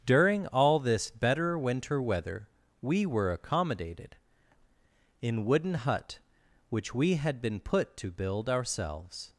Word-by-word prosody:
During 190 Hz, +9 st, +6 dB
all 145 Hz, +4 st, +6 dB
this 115 Hz, -6 st, 0 dB
better 135 Hz, +10 st, +1 dB
winter 130 Hz, +2 st, -1 dB
weather 105 Hz, -1 st, -3 dB, 0.3 s
we 170 Hz, -, +1 dB
were 105 Hz, -, 0 dB
accommodated 90 Hz, -, -3 dB, 1.1 s
in 115 Hz, -3 st, -2 dB
wooden 160 Hz, -, +2 dB
hut, 155 Hz, -, -3 dB, 0.5 s
which 115 Hz, +2 st, -4 dB
we 165 Hz, +9 st, +3 dB
had 145 Hz, -5 st, -2 dB
been 110 Hz, -4 st, -3 dB
put -, -, -1 dB
to 95 Hz, -, -7 dB
build 95 Hz, +5 st, -4 dB
ourselves. 90 Hz, -9 st, -3 dB
125 Hz, 130 wpm, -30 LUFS, 105-155 Hz, 1.1 s, During